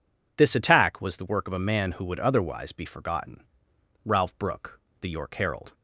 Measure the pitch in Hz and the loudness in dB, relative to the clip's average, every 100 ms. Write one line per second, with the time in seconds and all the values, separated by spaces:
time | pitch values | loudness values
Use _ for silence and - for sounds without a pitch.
0 | _ _ _ - 147 123 - 165 90 - | _ _ _ 4 6 6 6 6 6 0
1 | 98 - 101 101 - 92 98 107 95 85 | -8 -6 -4 -4 -4 -4 0 0 -2 -4
2 | 90 90 131 131 85 57 67 - 85 - | -6 -2 0 0 -2 -6 -10 -10 -12 -10
3 | - 82 - - _ _ _ _ _ _ | -6 -6 -8 -20 _ _ _ _ _ _
4 | 107 101 90 _ 98 - - - _ _ | 0 0 0 _ -6 -6 -12 -20 _ _
5 | 92 78 71 - 92 57 50 _ | -8 -8 -8 -4 -4 -4 -12 _